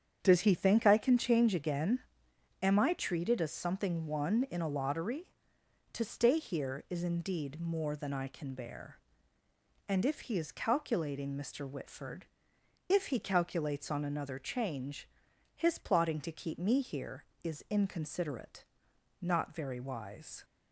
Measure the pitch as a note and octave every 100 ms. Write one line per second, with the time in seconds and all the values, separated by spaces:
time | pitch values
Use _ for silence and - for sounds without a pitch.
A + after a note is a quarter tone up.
0 | _ _ - F3+ G#3+ F3+ F#3+ A3 G#3+ G#3+
1 | C4 B3 - A#3 A#3 F#3 D3 C#3+ E3+ B3
2 | - _ _ _ _ _ G3 G3 C4 F4+
3 | - E3+ F3 A#3 D#3 - F3 F#3+ F#3+ E3+
4 | D#3+ D3+ D3 A3+ C4+ F3 D#3+ C#3+ C3+ D3+
5 | F3+ C#4+ F#4 _ _ _ _ _ _ -
6 | A3 - A#3+ D#4+ - D#3+ C3 C#3 - F3
7 | F3 E3+ E3+ F3 C#3+ D3+ E3+ E3 D3+ D3
8 | C#3+ C#3 C3+ - C#3 C3 A#2+ - - -
9 | _ _ _ _ _ _ _ _ - F#3+
10 | A#3 - - G3+ D#3 - - C#4 - G3+
11 | D3 C#3 C#3 C#3 C#3 - C#3 C#3 - -
12 | C3+ E3+ - _ _ _ _ _ _ G4
13 | - A#3+ - F#3+ E3+ E3+ D3+ C#3+ - D3
14 | D3 D3 C#3 C3+ - B3+ G#3 C#3 C3+ C#3+
15 | - _ _ _ _ _ E4+ - - F3+
16 | E3 D#3 E3 - G#3+ - F3+ C4 B3+ C#3
17 | B2 A#2 _ _ E3+ D3+ - G#3 G3 F3
18 | D#3 - D#3 C3 - - _ _ _ _
19 | _ _ F3 E3+ - D#3 C#3 B2 C3 A#2+
20 | G2+ G#2 - - - _ _